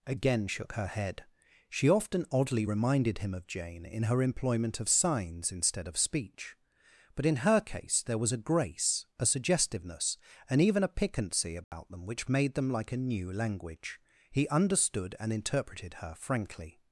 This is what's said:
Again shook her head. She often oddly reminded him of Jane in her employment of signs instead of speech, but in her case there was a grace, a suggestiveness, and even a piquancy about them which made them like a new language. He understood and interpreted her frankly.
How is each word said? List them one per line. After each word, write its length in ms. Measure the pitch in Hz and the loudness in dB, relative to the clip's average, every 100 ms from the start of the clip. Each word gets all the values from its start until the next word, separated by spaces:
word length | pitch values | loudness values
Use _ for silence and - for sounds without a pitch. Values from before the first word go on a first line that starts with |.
| - | -4
Again 400 | 107 135 120 101 | 0 2 2 0
shook 260 | - - | -4 -6
her 140 | - 98 | -4 -4
head. 380 | 110 98 - - _ _ _ _ | -2 -4 -6 -14 _ _ _ _
She 200 | - 135 | 2 6
often 360 | 208 - 185 - | 6 4 -2 0
oddly 340 | 131 135 117 | 0 2 2
reminded 580 | 107 104 120 139 113 98 | 2 2 4 4 2 0
him 140 | 101 | -4
of 120 | 92 - | -4 -6
Jane 400 | 92 85 85 85 | -8 -8 -10 -10
in 180 | 113 | -4
her 180 | 113 123 | 0 2
employment 580 | 131 120 127 117 117 - | 2 0 0 0 0 -2
of 80 | 110 | 2
signs 640 | - 180 135 87 85 85 | 2 4 0 -4 -6 -6
instead 340 | 90 - - 82 | -2 -2 -2 -6
of 120 | 76 | -2
speech, 580 | - 156 98 - - - _ _ _ - _ | -2 -2 -4 -12 -16 -16 _ _ _ -20 _
but 120 | - 147 | 0 2
in 120 | 139 | 4
her 220 | 160 220 | 4 4
case 420 | - 90 - - | 2 -8 -2 -2
there 160 | - 110 | 0 0
was 140 | 113 | 0
a 60 | 123 | -2
grace, 680 | 107 165 101 - - - - - | 0 0 0 -2 -2 -2 -6 0
a 60 | 123 | 0
suggestiveness, 920 | 139 123 175 - 98 87 82 - - - - - | 2 2 2 2 -2 -8 -6 -6 -6 -14 -20 2
and 100 | 131 | 6
even 220 | 196 196 | 6 6
a 60 | 190 | 2
piquancy 680 | - 202 - 95 - 85 85 | 0 -2 0 -2 -2 -2 -6
about 340 | - 82 - | -10 -14 -12
them 160 | 90 90 | -12 -8
which 220 | 117 - | -6 0
made 260 | 135 139 | 2 2
them 160 | 139 131 | 2 0
like 220 | 117 107 | 0 -2
a 60 | 123 | -2
new 340 | 127 107 90 | 0 -2 -2
language. 680 | 98 113 98 85 80 - - _ _ _ | -2 -2 -2 -8 -10 -14 -14 _ _ _
He 180 | 135 147 | 0 2
understood 680 | 147 190 185 - 107 92 - | 4 4 4 2 0 -4 -6
and 120 | 110 | -2
interpreted 600 | 110 - 101 - - 90 | -2 0 -2 -2 -12 -12
her 200 | - 82 80 | -10 -10 -10
frankly. 640 | - 123 98 - 80 _ _ | -4 -4 -4 -10 -14 _ _